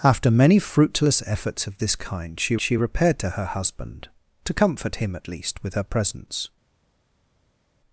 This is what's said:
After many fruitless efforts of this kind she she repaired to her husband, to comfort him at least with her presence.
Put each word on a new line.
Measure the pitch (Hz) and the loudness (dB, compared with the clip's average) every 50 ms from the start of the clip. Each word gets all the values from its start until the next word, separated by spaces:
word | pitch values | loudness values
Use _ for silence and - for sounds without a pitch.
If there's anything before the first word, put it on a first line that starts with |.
| - | 6
After | 139 120 - - - | 4 4 4 4 4
many | 113 117 131 156 196 | 6 8 8 8 8
fruitless | 208 - - - 147 151 147 - - 151 147 131 - - | 6 4 2 4 4 4 4 4 0 2 2 2 0 -2
efforts | - 104 - - 110 - - - | -4 -4 -2 -4 -6 -6 -6 -10
of | 107 98 | -10 -6
this | _ 110 104 - | _ -4 -4 -2
kind | - - - 101 87 82 82 82 - | -4 -6 -8 -8 -8 -8 -10 -6 -6
she | - - 120 107 | -2 -2 -2 -2
she | - - 123 | 0 -2 0
repaired | 110 120 117 - - 170 175 156 - | 0 0 -2 0 2 2 2 2 0
to | - 92 | -4 -4
her | - - 95 | -4 -4 -6
husband, | 87 - 98 95 - _ - - 55 62 73 - - _ _ _ _ _ _ _ | -6 -6 -6 -6 -6 _ -8 -12 -12 -12 -16 -18 -20 _ _ _ _ _ _ _
to | - | -6
comfort | 175 - 208 196 143 - - 110 - | 0 2 2 2 2 -2 -6 -8 -4
him | - 113 98 90 | -4 -4 -4 -4
at | 80 - | -8 -10
least | - 90 - - - - - | -10 -12 -8 -8 -10 -10 -8
with | - 101 | -10 -4
her | - 104 | -4 -4
presence. | 98 _ - 117 104 - - - - _ - - - - _ _ _ _ _ _ _ _ _ _ _ _ _ _ _ _ _ _ _ _ _ _ _ _ _ _ _ _ | -4 _ -2 -2 -2 -2 -6 -10 -14 _ -10 -10 -10 -10 _ _ _ _ _ _ _ _ _ _ _ _ _ _ _ _ _ _ _ _ _ _ _ _ _ _ _ _